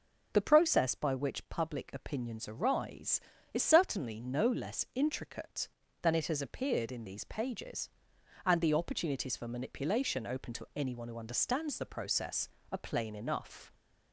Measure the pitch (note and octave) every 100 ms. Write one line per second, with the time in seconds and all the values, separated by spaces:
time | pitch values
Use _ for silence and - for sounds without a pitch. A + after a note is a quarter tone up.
0 | _ _ _ G#3 - D4+ E4+ - C3 -
1 | D3 C3 C#3 - - - D#3+ C#3+ - C#3
2 | - C#3 A#2+ A2+ - A2+ A#3 A#3+ A#2 -
3 | - - - - _ B3 - D#4 F#4 G#3
4 | A#2+ A2 B2 C#3 A3+ F#3+ G#2 - - B3+
5 | D4+ - - - - - - _ _ _
6 | E3+ E3 D3+ D3 C#3 - C#4+ F3 A#2 B2
7 | G#2+ G2 - - C4 A#3 - - - _
8 | _ _ - - - E3+ D#3+ D3+ - -
9 | D#3+ C#3 B2+ - A#2 A#2+ B2+ - C#3+ A3+
10 | C4 B2+ A2 C3 - A#2+ - - C3 A#2+
11 | A#2+ A2+ A2+ - - C4+ D#4+ - - -
12 | G2 - D#2 - - - - F#3+ - C3
13 | A2 G#2 A#2+ D3 - - - _ _ _
14 | _